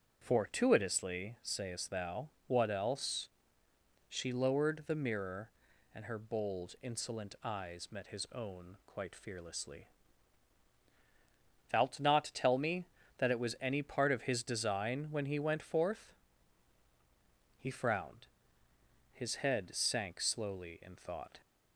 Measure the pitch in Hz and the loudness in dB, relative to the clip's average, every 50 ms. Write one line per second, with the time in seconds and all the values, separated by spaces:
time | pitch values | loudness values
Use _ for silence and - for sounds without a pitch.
0 | _ _ _ _ - - 127 113 101 - - - 240 262 226 120 101 90 - - | _ _ _ _ 0 4 4 4 4 2 0 2 6 6 6 6 6 2 0 -2
1 | - 92 90 90 95 113 120 - - - - - 101 92 90 90 - - 95 92 | -2 -2 -2 -2 -4 -6 -10 -10 -6 -6 -4 -4 -4 -4 -4 -6 -6 -4 -2 -2
2 | 90 87 87 107 147 156 _ _ _ - 131 123 113 107 104 98 101 117 139 - | -2 -2 -4 -4 -6 -8 _ _ _ 2 4 4 6 4 2 0 2 0 0 -2
3 | - - - - - - _ _ _ _ _ _ _ _ _ _ _ _ _ _ | -2 -4 -4 -4 -6 -8 _ _ _ _ _ _ _ _ _ _ _ _ _ _
4 | _ _ - - - 131 123 123 131 131 135 143 151 156 156 156 151 - 160 156 | _ _ -8 -4 -2 -2 0 2 2 4 4 4 2 2 0 -2 -4 -2 -2 0
5 | 143 123 110 104 98 92 92 98 110 - _ _ _ _ _ _ _ _ - - | 2 0 0 0 -2 -4 -6 -8 -8 -10 _ _ _ _ _ _ _ _ -14 -12
6 | 107 - 117 104 110 110 117 110 104 101 95 92 90 87 - - - 127 117 - | -8 -6 -6 -6 -4 -2 -2 0 0 0 -2 -4 -6 -8 -12 -10 -8 -6 -6 -4
7 | - - 117 110 104 98 - _ - 120 107 98 92 87 87 87 - - 110 101 | -4 -4 -4 -6 -6 -8 -12 _ -6 -6 -4 -4 -6 -8 -10 -12 -12 -10 -10 -10
8 | 92 - - 101 - - - 131 117 101 92 90 87 90 95 - _ - - 107 | -10 -8 -8 -8 -8 -6 -6 -6 -6 -6 -8 -10 -12 -14 -16 -18 _ -12 -8 -6
9 | 98 85 - - - 113 95 90 85 82 - - - - 71 - - _ _ _ | -6 -6 -8 -12 -12 -10 -10 -10 -10 -10 -8 -8 -8 -8 -10 -14 -16 _ _ _
10 | _ _ _ _ _ _ _ _ _ _ _ _ _ _ _ _ _ _ _ _ | _ _ _ _ _ _ _ _ _ _ _ _ _ _ _ _ _ _ _ _
11 | _ _ _ _ _ _ _ _ _ _ _ _ _ _ - 113 127 135 - - | _ _ _ _ _ _ _ _ _ _ _ _ _ _ 4 4 4 4 2 2
12 | 139 143 147 151 - - _ - - 127 127 131 147 160 175 180 175 - _ _ | 6 6 6 6 4 2 _ 4 6 6 6 6 2 0 -2 -4 -6 -10 _ _
13 | - - _ - 131 123 123 117 120 117 - - 131 127 135 147 139 - - - | -20 -20 _ 0 2 2 2 2 0 -2 -2 -2 -2 0 0 0 -2 -2 2 2
14 | 139 139 139 117 - - 127 117 - - 120 110 110 107 98 98 104 113 127 143 | 4 4 4 2 2 0 0 0 0 -2 -2 0 2 0 2 2 0 0 -2 -2
15 | 151 151 151 147 143 139 147 147 147 156 156 156 - - - 160 165 190 220 - | -4 -2 -2 -2 -2 0 0 0 2 0 0 0 -2 0 2 2 4 2 0 -4
16 | - - - _ _ _ _ _ _ _ _ _ _ _ _ _ _ _ _ _ | -10 -20 -20 _ _ _ _ _ _ _ _ _ _ _ _ _ _ _ _ _
17 | _ _ _ _ _ _ _ _ _ _ _ _ - 139 123 - - 120 107 95 | _ _ _ _ _ _ _ _ _ _ _ _ -6 -6 -4 0 2 2 2 2
18 | 82 65 62 - - - _ _ _ _ _ _ _ _ _ _ _ _ _ _ | 0 -6 -12 -18 -20 -20 _ _ _ _ _ _ _ _ _ _ _ _ _ _
19 | _ _ _ - 127 113 - - - 139 131 110 95 85 - - - - - 120 | _ _ _ -6 -4 -4 -4 0 2 2 2 2 0 -4 -4 0 0 2 2 0
20 | 104 90 85 - - - - 123 110 101 98 92 90 85 82 - - 92 92 - | -2 -4 -6 -2 -2 -2 0 0 -2 -4 -4 -4 -6 -10 -12 -12 -14 -16 -16 -12
21 | - - 87 78 67 - - - _ _ _ _ _ _ _ | -8 -8 -6 -6 -8 -12 -16 -20 _ _ _ _ _ _ _